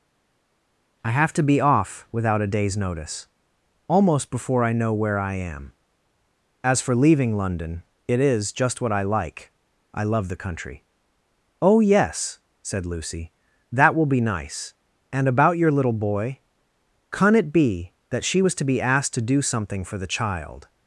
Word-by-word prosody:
I 115 - -2
have 150 +5 +2
to 170 - +1
be 145 -1 +4
off 135 -9 +1
without 110 -2 0
a - - -1
day's 100 -1 -2
notice, 90 -6 -6 0.6
almost 170 -5 +3
before 125 0 -1
I 115 - +1
know 115 -1 0
where 105 -1 -1
I 100 0 -3
am. 75 -8 -9 0.9
As 130 -1 +2
for 130 - -1
leaving 135 -4 +4
London, 85 -3 -6 0.2
it 120 +1 0
is 115 -7 +1
just 125 0 -2
what 120 -3 -1
I 100 -1 0
like. 100 -5 -4 0.4
I 105 - -4
love 110 -3 -1
the 95 - -7
country."" 85 -4 -11 0.8
Oh, 205 +6 +7
yes," 205 -2 +2 0.2
said 95 -3 -6
Lucy," 80 -1 -8 0.4
that 145 +5 +6
will 160 0 +2
be 135 -3 +1
nice; 100 -11 -5 0.4
and 135 0 0
about 145 +7 +4
your 165 -2 +4
little 135 -4 +2
boy?" 110 +4 -3 0.7
Can 205 +3 +5
it 200 -10 +3
be 105 - +1 0.2
that - - -4
she 185 - +2
was 185 -3 +2
to - - -3
be 135 -5 0
asked 130 +3 +1
to 125 - -2
do 135 +5 +1
something 105 -7 -3
for 105 +4 -9
the 95 -1 -8
child - - -5
115 Hz, 165 wpm, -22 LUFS, 100-140 Hz, 0.9 s, Oh